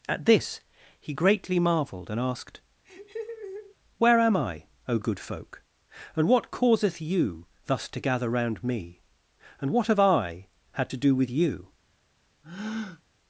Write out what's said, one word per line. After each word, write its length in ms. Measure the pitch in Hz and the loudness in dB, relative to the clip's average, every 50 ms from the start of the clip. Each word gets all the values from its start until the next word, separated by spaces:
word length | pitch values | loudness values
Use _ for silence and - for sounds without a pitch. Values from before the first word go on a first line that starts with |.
| _ | _
At 180 | - - - 147 | -6 -6 0 4
this 360 | 220 226 185 - - - - _ _ _ _ - - _ _ | 4 4 4 4 -4 -14 -16 _ _ _ _ -20 -20 _ _
he 140 | - - | -10 -10
greatly 480 | 143 139 160 190 180 180 - - 185 175 | -4 2 2 2 2 2 -2 -2 0 2
marvelled 500 | 175 170 170 160 139 - - 92 87 - | 2 2 2 0 0 -4 -6 -12 -8 -6
and 100 | 107 117 | -4 -2
asked, 420 | 127 127 127 - - - - - _ _ _ _ _ _ 370 359 415 - - 453 427 466 453 440 427 381 381 415 427 - _ _ _ _ _ | -2 -2 -4 -6 -10 -18 -18 -20 _ _ _ _ _ _ -20 -20 -20 -10 -10 -10 -8 -8 -10 -12 -12 -12 -12 -14 -14 -18 _ _ _ _ _
"Where 220 | _ 226 233 240 233 | _ 4 4 6 6
am 180 | 226 226 208 | 4 4 2
I, 280 | 170 127 95 82 78 - _ _ _ _ | 2 0 -2 -4 -8 -12 _ _ _ _
O 120 | - 120 110 | -2 -2 0
good 200 | - 117 101 - | 0 -2 -4 -4
folk; 420 | - - 107 80 - _ - - _ _ _ _ _ _ - - - - - | -6 -8 -8 -8 -8 _ -18 -20 _ _ _ _ _ _ -20 -20 -20 -8 -2
and 140 | 160 156 185 | 0 2 4
what 220 | 247 240 - - | 4 2 2 -4
causeth 500 | - - 247 247 233 - 214 190 - - | -4 0 4 4 4 4 2 -2 -2 -4
you 440 | 160 156 185 185 147 101 82 80 87 _ _ _ _ | -6 -2 0 0 0 0 -2 -8 -14 _ _ _ _
thus 240 | - 135 120 - - | -4 -4 -4 -4 -10
to 100 | - 131 | -10 -4
gather 300 | - 135 127 123 123 113 | -2 -2 -2 0 -2 -2
round 340 | 120 123 120 117 113 95 - | 0 0 0 -2 -2 -2 -2
me, 380 | 123 123 110 85 87 87 _ _ _ _ _ _ _ _ _ - - - _ | -4 -2 -4 -6 -10 -16 _ _ _ _ _ _ _ _ _ -20 -20 -12 _
and 120 | 143 135 | -4 0
what 160 | 175 240 214 | 0 0 2
have 120 | - 214 190 | 2 4 4
I 480 | 196 196 175 131 95 85 82 90 98 _ _ _ _ _ | 6 6 4 4 2 -2 -8 -10 -14 _ _ _ _ _
had 200 | _ - 131 - | _ -4 -4 -4
to 80 | - | -4
do 180 | 123 135 139 135 | 2 4 4 4
with 160 | 131 131 113 | 4 2 0
you?" 420 | 120 147 175 156 117 87 90 - _ _ _ _ _ _ _ _ _ _ _ _ _ _ _ 156 175 196 214 214 220 220 214 190 170 143 _ _ _ _ _ | 2 0 0 0 0 -4 -10 -18 _ _ _ _ _ _ _ _ _ _ _ _ _ _ _ -18 -14 -10 -8 -8 -6 -6 -8 -8 -12 -18 _ _ _ _ _